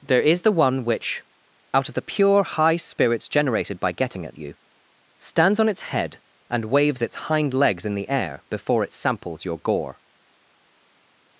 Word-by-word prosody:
There 130 -3 +3
is 165 +4 +4
the 220 - +4
one 135 -8 +2
which, 115 -1 -2 0.5
out 135 0 +3
of - - -12
the - - -1
pure 200 0 +3
high 160 -2 +2
spirits 120 -8 +1
generated 125 -10 0
by 90 - 0
getting 95 -5 -4
at 80 - -14
you, 75 -1 -11 0.6
stands 190 +6 +3
on 220 0 +4
its 205 - -3
head - - -4 0.3
and 120 -2 -2
waves 140 +1 +2
its 115 - -5
hind 155 -3 +1
legs 120 -10 +2
in 105 - -2
the 100 +2 -5
air 135 -1 -2
before - - 0
it - - -8
samples 85 0 -2
your 85 -3 -5
gore. - - -3
130 Hz, 175 wpm, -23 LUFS, 105-160 Hz, 0.6 s, is